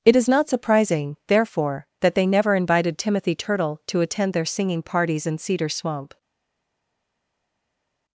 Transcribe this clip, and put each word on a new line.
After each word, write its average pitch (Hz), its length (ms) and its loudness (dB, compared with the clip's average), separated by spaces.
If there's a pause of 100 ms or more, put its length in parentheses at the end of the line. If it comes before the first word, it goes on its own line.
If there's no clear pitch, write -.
It 233 120 6
is 247 120 4
not 277 220 2
surprising, 202 680 0 (100)
therefore, 156 580 0 (140)
that 180 160 2
they 190 100 2
never 202 300 2
invited 170 420 0
Timothy 196 380 -2
Turtle 160 500 -4
to 175 160 -2
attend 190 320 -2
their 165 120 -2
singing 180 360 -4
parties 165 460 -2
in 156 100 -4
Cedar 170 320 -4
Swamp. 147 460 -8 (2000)